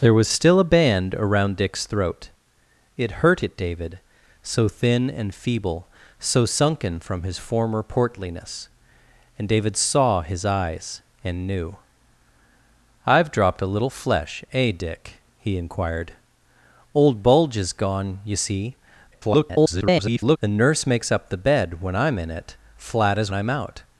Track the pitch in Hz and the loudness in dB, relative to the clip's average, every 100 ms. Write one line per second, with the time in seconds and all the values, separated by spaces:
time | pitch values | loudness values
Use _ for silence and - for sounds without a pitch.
0 | 120 110 110 - 160 185 175 170 151 95 | 6 6 4 4 6 6 6 4 6 2
1 | 92 - 104 101 101 95 98 - - 107 | 0 -2 0 2 2 0 -2 -2 -4 -2
2 | 87 - - _ _ _ _ _ _ - | -2 -4 -14 _ _ _ _ _ _ -6
3 | 117 - 165 180 - - 90 85 82 90 | -6 2 2 2 -2 -4 -6 -6 -8 -10
4 | _ _ _ _ - - 107 - 120 120 | _ _ _ _ -6 0 0 2 0 2
5 | 127 - 104 - - 117 98 82 - _ | 0 -4 -8 -6 -4 -2 -2 -6 -10 _
6 | - _ - 131 113 - 147 156 98 82 | -20 _ 0 2 2 2 0 0 -4 -6
7 | - 90 90 87 - 113 113 107 107 127 | -6 -6 -6 -8 -4 -2 0 -2 -2 -2
8 | 120 - 92 85 - - - _ _ _ | -2 -2 -10 -10 -14 -16 -16 _ _ _
9 | _ _ _ - 104 110 107 104 - 147 | _ _ _ -10 0 0 0 -2 0 2
10 | 127 95 78 87 101 98 87 85 - - | 2 0 -2 -4 -2 -2 -2 -6 -12 -16
11 | _ _ 92 87 92 95 82 98 _ _ | _ _ -8 -6 -4 -6 -6 -12 _ _
12 | _ _ _ _ _ _ _ _ _ _ | _ _ _ _ _ _ _ _ _ _
13 | - 143 160 - 92 - 95 101 127 - | 2 2 2 2 0 0 -4 -2 -4 -4
14 | 131 95 73 - - 131 123 90 85 82 | -2 -2 -2 -14 -8 -2 -2 -2 -8 -10
15 | - - _ _ 110 95 85 - 85 82 | -16 -20 _ _ -4 -4 -4 -4 -4 -4
16 | 85 - _ _ _ _ _ _ _ 147 | -8 -14 _ _ _ _ _ _ _ 4
17 | 147 110 113 143 160 110 90 - 98 98 | 4 4 4 6 4 -2 -6 -2 -2 -2
18 | 98 95 104 104 - 98 110 - _ - | -4 -8 -6 -6 -4 -4 -6 -10 _ -20
19 | _ _ 110 135 151 - 156 90 92 180 | _ _ 2 2 2 2 2 2 2 2
20 | 101 117 120 160 107 104 127 156 139 120 | 0 -2 2 2 2 2 2 2 0 -2
21 | - 107 - 92 104 143 87 85 92 95 | 0 -4 -2 -4 0 0 0 -4 -4 -2
22 | 151 107 80 80 - - - - - 117 | -2 -2 -6 -10 -12 -20 -20 -20 -6 0
23 | 104 101 104 98 107 139 101 - - | 2 2 -2 -2 -2 -4 -6 -14 -20